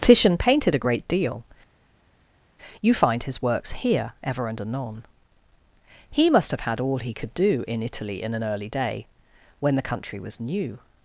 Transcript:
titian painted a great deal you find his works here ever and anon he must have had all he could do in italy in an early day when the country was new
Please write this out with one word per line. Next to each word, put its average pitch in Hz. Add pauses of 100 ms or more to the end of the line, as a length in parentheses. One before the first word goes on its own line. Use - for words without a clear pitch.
titian 208
painted 247
a 139
great -
deal 151 (1400)
you 214
find 120
his -
works 120
here 123 (100)
ever 123
and 113
anon 113 (1040)
he 302
must 226
have 131
had 113
all 135
he 120
could -
do 170
in 113
italy 107
in 110
an 113
early 107
day 110 (540)
when 143
the 135
country -
was 98
new 127 (260)